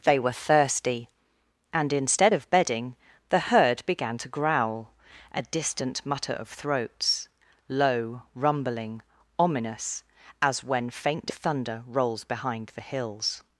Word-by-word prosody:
They 150 Hz, -3 st, +7 dB
were 125 Hz, -1 st, +1 dB
thirsty; 125 Hz, -4 st, +3 dB, 0.6 s
and 150 Hz, -3 st, +1 dB
instead 145 Hz, +10 st, +6 dB
of 155 Hz, -, 0 dB
bedding, 125 Hz, -9 st, +2 dB, 0.3 s
the -, -, +5 dB
herd 120 Hz, 0 st, +5 dB
began 125 Hz, -11 st, -2 dB
to -, -, -8 dB
'growl' 115 Hz, -7 st, 0 dB, 0.4 s
a -, -, -2 dB
distant 135 Hz, -2 st, -3 dB
mutter 140 Hz, 0 st, -3 dB
of 110 Hz, -, -10 dB
throats, 140 Hz, -6 st, 0 dB, 0.4 s
low, 125 Hz, -3 st, +1 dB
rumbling, 125 Hz, -5 st, -1 dB, 0.4 s
ominous, 125 Hz, -11 st, 0 dB, 0.4 s
as 135 Hz, -3 st, +3 dB
when 125 Hz, -2 st, -1 dB
faint 145 Hz, +6 st, -3 dB
thunder 125 Hz, -8 st, -3 dB
rolls 120 Hz, -3 st, -1 dB
behind 115 Hz, -3 st, -5 dB
the -, -, -11 dB
hills. 110 Hz, -6 st, -3 dB
125 Hz, 125 wpm, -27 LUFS, 115-145 Hz, 0.6 s, They